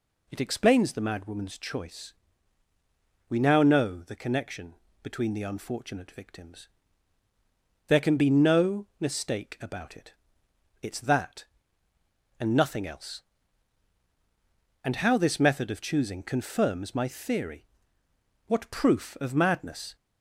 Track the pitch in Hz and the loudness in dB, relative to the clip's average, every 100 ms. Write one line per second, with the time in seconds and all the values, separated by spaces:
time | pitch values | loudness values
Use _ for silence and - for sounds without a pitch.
0 | _ _ _ - 127 - 214 262 180 - | _ _ _ -8 -6 2 6 6 4 -2
1 | 107 104 101 104 95 - - 127 85 - | -4 -4 -6 -8 -8 -10 -10 -8 -10 -14
2 | - _ _ _ _ _ _ _ _ _ | -18 _ _ _ _ _ _ _ _ _
3 | _ _ _ 117 135 151 147 147 110 87 | _ _ _ 2 4 6 8 6 4 -4
4 | 85 110 123 131 - - 87 - _ _ | -14 -10 -4 -4 -4 -14 -14 -20 _ _
5 | 104 - 113 104 101 101 - 120 - 98 | -14 -4 -4 -4 -6 -8 -8 -10 -8 -14
6 | 92 - 98 - 85 87 - _ _ _ | -14 -18 -18 -20 -20 -20 -20 _ _ _
7 | _ _ _ _ _ _ _ _ _ 151 | _ _ _ _ _ _ _ _ _ 2
8 | 156 147 143 139 156 165 185 202 202 _ | 4 4 6 6 6 6 2 -2 -10 _
9 | 151 - - 107 - - 107 95 80 - | -6 -6 -6 -6 -6 -14 -12 -10 -12 -18
10 | - _ _ _ _ _ _ _ 110 - | -20 _ _ _ _ _ _ _ -10 -8
11 | 110 143 87 - - _ _ _ _ _ | 0 0 0 -16 -20 _ _ _ _ _
12 | _ _ _ _ 113 123 147 113 90 73 | _ _ _ _ 0 2 2 -2 -10 -12
13 | - - _ _ _ _ _ _ _ _ | -14 -16 _ _ _ _ _ _ _ _
14 | _ _ _ _ _ _ _ _ 131 120 | _ _ _ _ _ _ _ _ -6 0
15 | 208 247 165 - 143 139 113 - - 151 | 2 2 2 4 2 2 -6 -6 -2 -2
16 | 113 92 - 127 - - 185 90 98 123 | -2 -6 -4 -6 -4 0 0 0 -6 -4
17 | 131 - - 226 90 76 _ _ _ _ | -6 -6 -6 -4 -4 -12 _ _ _ _
18 | _ _ _ _ _ 220 - - 262 165 | _ _ _ _ _ -4 -4 0 2 2
19 | - - 135 135 180 175 85 - - - | -2 -10 -2 2 2 0 -6 -12 -16 -18
20 | _ _ | _ _